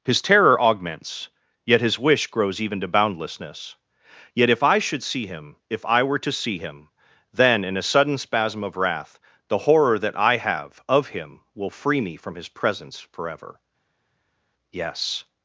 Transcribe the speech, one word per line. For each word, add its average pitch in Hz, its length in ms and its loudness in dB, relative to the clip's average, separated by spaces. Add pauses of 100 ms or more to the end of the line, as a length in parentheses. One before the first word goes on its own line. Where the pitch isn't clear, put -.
His - 180 0
terror 185 380 6
augments; 95 680 -2 (340)
yet 117 160 4
his 117 200 0
wish 135 260 2
grows 98 340 -2
even 104 220 -4
to 95 60 -6
boundlessness): 87 880 -2 (580)
"Yet 120 160 4
if 117 140 2
I 175 160 4
should 165 240 -4
see 117 240 -6
him... 76 300 -14 (120)
if 110 160 -6
I 117 160 4
were 139 160 0
to 143 140 -4
see 113 260 -6
him!" 76 320 -14 (420)
(Then 120 320 4
in 95 140 -4
a 92 60 -2
sudden 143 340 2
spasm 110 460 -4
of 95 140 -8
wrath): 87 420 -4 (280)
"The 107 220 0
horror 139 300 4
that 101 180 -4
I 113 200 4
have 80 520 -6
of 135 200 2
him 71 320 -12 (120)
will 98 160 -6
free 143 320 -4
me 87 140 -6
from 87 180 -12
his 85 160 -14
presence 90 500 -6
forever! - 600 -12 (1120)
Yes!" - 540 -8 (200)